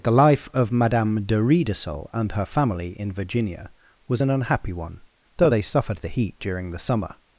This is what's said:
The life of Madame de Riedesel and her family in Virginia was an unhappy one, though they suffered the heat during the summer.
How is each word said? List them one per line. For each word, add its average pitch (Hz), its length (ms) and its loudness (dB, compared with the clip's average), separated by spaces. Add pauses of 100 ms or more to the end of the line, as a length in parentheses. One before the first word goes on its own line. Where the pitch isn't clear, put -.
The 113 60 2
life 139 420 4
of 120 200 0
Madame 113 540 0
de 107 100 0
Riedesel 110 760 0
and 110 200 -2
her 101 140 -2
family 92 540 -2
in 101 140 -6
Virginia 95 580 -4 (360)
was 127 140 0
an 135 100 2
unhappy 127 420 0
one, 85 300 -8 (360)
though 170 120 6
they 117 140 4
suffered 113 380 0
the - 100 -8
heat 107 320 -2
during 92 300 -6
the 85 80 -8
summer. 107 360 -2 (240)